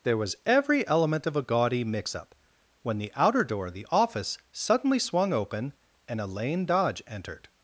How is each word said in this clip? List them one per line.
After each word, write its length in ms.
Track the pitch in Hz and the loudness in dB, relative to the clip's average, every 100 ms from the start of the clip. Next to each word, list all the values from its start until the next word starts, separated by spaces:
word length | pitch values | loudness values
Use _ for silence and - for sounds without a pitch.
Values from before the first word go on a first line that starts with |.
There 140 | 127 113 | 2 0
was 180 | 101 - | 0 -2
every 420 | - 262 277 285 - | 2 4 4 0 2
element 400 | 160 156 156 165 | 2 2 0 -2
of 80 | |
a 60 | 147 | -4
gaudy 440 | 131 117 120 123 | 0 2 2 0
mix 320 | 113 107 - 85 | -2 -4 -4 -10
up, 180 | 82 _ _ _ _ _ | -12 _ _ _ _ _
when 160 | 123 107 | -4 -4
the 140 | 104 - | -4 2
outer 280 | 175 247 | 2 2
door 240 | 147 104 90 | 0 -2 -4
of 60 | |
the 140 | 90 107 | -8 0
office 460 | 185 226 107 98 - _ | 2 2 0 -6 -10 _
suddenly 480 | - - 247 269 262 | -12 0 2 2 0
swung 340 | - 175 196 | 0 0 2
open 400 | 131 101 107 135 - _ _ - | 0 -2 -4 -6 -10 _ _ -8
and 120 | 113 | -6
Elaine 440 | 101 95 123 175 175 | -4 -4 -2 -2 0
Dodge 360 | 180 170 98 - | 2 0 -4 -12
entered. 440 | 104 - 78 - _ | -12 -10 -14 -18 _